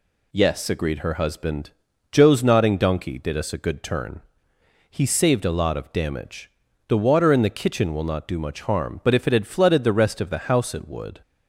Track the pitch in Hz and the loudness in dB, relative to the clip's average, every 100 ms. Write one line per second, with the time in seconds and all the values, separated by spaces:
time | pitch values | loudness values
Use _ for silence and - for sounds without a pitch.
0 | _ _ _ 95 95 - - 85 85 78 | _ _ _ 2 2 2 -6 -2 -2 -2
1 | 85 82 78 - 82 73 - _ _ _ | -4 -2 -4 -4 -6 -6 -10 _ _ _
2 | _ - 147 131 123 113 110 95 95 90 | _ 6 6 6 4 4 4 2 0 0
3 | - 64 85 76 - 78 85 73 - 80 | -4 -8 -6 -6 -6 -6 -6 -6 -6 -8
4 | 58 - _ _ _ _ _ _ _ - | -8 -14 _ _ _ _ _ _ _ -4
5 | 135 - 170 123 92 85 82 73 - 90 | -2 2 2 2 0 0 -2 -2 -6 -4
6 | 78 67 - - - _ _ _ _ 113 | -4 -6 -12 -18 -20 _ _ _ _ 0
7 | 113 156 165 135 104 - - - 90 76 | 2 4 4 4 2 0 -6 -2 -4 -2
8 | 80 78 - 85 76 - - 101 64 - | -4 -6 -6 -6 -6 -8 -4 -2 -4 -2
9 | - 120 - 120 104 - 185 160 120 104 | 0 0 2 -2 -2 2 4 4 2 2
10 | 107 - 98 - - 123 - - - 67 | 0 0 -6 -6 0 -2 0 -10 -12 -12
11 | 101 95 _ _ | -12 -14 _ _